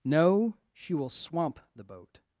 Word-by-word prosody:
"No; 180 +10 +4 0.2
she 180 - -6
will 135 -5 -3
swamp 165 -1 -3 0.2
the 105 - -18
boat." 95 -3 -22
155 Hz, 150 wpm, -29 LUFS, 130-175 Hz, 0.2 s, No